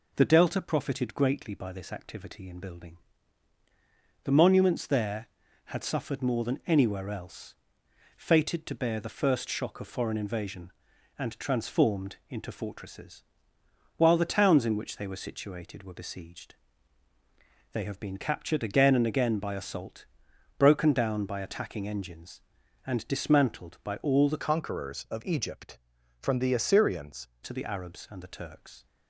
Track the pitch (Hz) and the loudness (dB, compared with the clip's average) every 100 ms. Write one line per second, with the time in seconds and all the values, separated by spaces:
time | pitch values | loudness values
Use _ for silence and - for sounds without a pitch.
0 | _ - 139 160 175 196 - 151 - 127 | _ 2 6 8 6 2 -2 -2 -2 -4
1 | 117 - 135 139 - 98 92 92 85 104 | -4 0 0 0 -6 -8 -8 -10 -10 -12
2 | - 104 90 - 92 87 92 87 85 85 | -10 -12 -12 -12 -12 -10 -10 -10 -14 -18
3 | _ _ _ _ _ _ _ _ _ _ | _ _ _ _ _ _ _ _ _ _
4 | _ _ - 143 180 190 185 165 - 135 | _ _ 2 6 6 6 4 2 0 0
5 | 107 104 113 _ _ _ - - - 147 | 0 -6 -10 _ _ _ -10 -8 -4 -6
6 | - 139 127 120 117 127 - 156 117 98 | -4 -4 0 0 -2 -4 2 4 4 0
7 | 98 101 87 - - _ _ _ _ _ | -6 -8 -10 -16 -20 _ _ _ _ _
8 | _ _ - 160 151 170 - - 120 110 | _ _ 2 2 4 -6 -6 -4 -2 -2
9 | 107 - 139 127 - - 120 - 101 - | -6 -2 0 0 -2 -6 -6 -8 -10 -4
10 | 113 110 104 113 104 95 87 _ _ _ | -2 0 -2 -4 -4 -8 -14 _ _ _
11 | _ - 127 - - 123 - - 123 101 | _ -8 -8 -6 -2 -2 -2 2 2 2
12 | 95 - _ 117 - - 107 - - - | -8 -12 _ -10 -8 -8 -8 -8 -16 -16
13 | 82 - _ _ _ _ _ _ _ _ | -18 -20 _ _ _ _ _ _ _ _
14 | 160 170 170 - 202 156 113 107 - - | 4 6 2 2 6 6 4 -2 -4 -8
15 | 98 95 - - 101 90 87 95 95 87 | -8 -8 -10 -10 -10 -10 -10 -14 -12 -12
16 | 92 - 85 85 - - _ _ _ _ | -12 -12 -14 -16 -20 -20 _ _ _ _
17 | _ _ _ _ _ _ _ 113 98 101 | _ _ _ _ _ _ _ -6 -6 -6
18 | 104 95 - 151 - 147 113 135 139 131 | -8 -6 -4 -4 -2 -2 2 4 6 6
19 | 117 135 120 107 101 98 - 90 95 - | 4 2 0 0 -2 -6 -6 -8 -10 -16
20 | - _ _ _ _ _ 139 151 156 135 | -20 _ _ _ _ _ 6 6 4 4
21 | 113 107 98 98 98 - 107 110 101 104 | 0 -2 -2 -4 -6 -8 -8 -6 -4 -6
22 | 90 82 85 - _ _ _ _ - 123 | -8 -14 -16 -20 _ _ _ _ -4 -4
23 | - 139 - 147 131 - 87 - - 101 | -2 -6 4 6 4 0 -14 -10 -6 -4
24 | 147 135 143 143 - 160 - 87 69 69 | 2 4 4 2 -2 -2 -2 -6 -6 -10
25 | - 113 120 156 90 - - - _ _ | -8 -8 -4 -4 -4 -10 -16 -20 _ _
26 | _ _ - 127 127 123 - 196 165 87 | _ _ -2 0 0 0 4 4 4 0
27 | 73 - - _ - 127 113 98 90 87 | -8 -14 -18 _ -10 -8 -6 -6 -8 -14
28 | - 98 90 - 82 73 - - _ _ | -14 -14 -12 -12 -12 -12 -20 -20 _ _